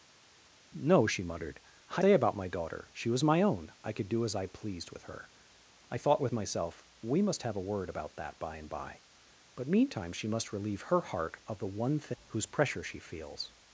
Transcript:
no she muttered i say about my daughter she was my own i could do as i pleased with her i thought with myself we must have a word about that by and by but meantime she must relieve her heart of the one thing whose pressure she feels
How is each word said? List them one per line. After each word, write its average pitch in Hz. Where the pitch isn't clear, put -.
no 143
she -
muttered 82
i 180
say 196
about 120
my 98
daughter 85
she -
was 123
my 156
own 104
i 107
could 104
do 113
as 107
i 95
pleased 92
with -
her -
i 120
thought 147
with 127
myself 98
we 135
must 202
have 110
a 92
word 98
about 82
that 73
by 80
and 78
by 71
but 127
meantime 180
she -
must 110
relieve 101
her 175
heart 82
of 107
the 101
one 120
thing -
whose 110
pressure 127
she -
feels 73